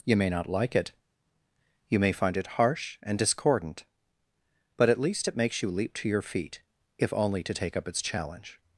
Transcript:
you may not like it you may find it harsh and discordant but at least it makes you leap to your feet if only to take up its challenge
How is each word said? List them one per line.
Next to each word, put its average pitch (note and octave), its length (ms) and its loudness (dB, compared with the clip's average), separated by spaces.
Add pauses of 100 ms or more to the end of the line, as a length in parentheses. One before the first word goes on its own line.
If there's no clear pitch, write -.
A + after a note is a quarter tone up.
you A#2+ 120 4
may G2 140 2
not F2 200 -2
like G2 260 -2
it F2 180 0 (920)
you G#2+ 120 2
may G2 120 6
find F#2 260 0
it - 180 -6
harsh B2 480 0
and G#2 160 -2
discordant G#2 680 0 (920)
but A#2+ 120 6
at A#2 100 4
least F3 300 -2
it F#3 100 -4
makes A#2 240 0
you G#2 80 -2
leap F#2 260 -2
to - 140 -4
your G#2 120 2
feet - 400 -8 (360)
if - 160 0
only G2+ 300 0
to - 100 -6
take F2 220 -4
up F2 120 -4
its F2 140 -6
challenge E2+ 600 -10 (160)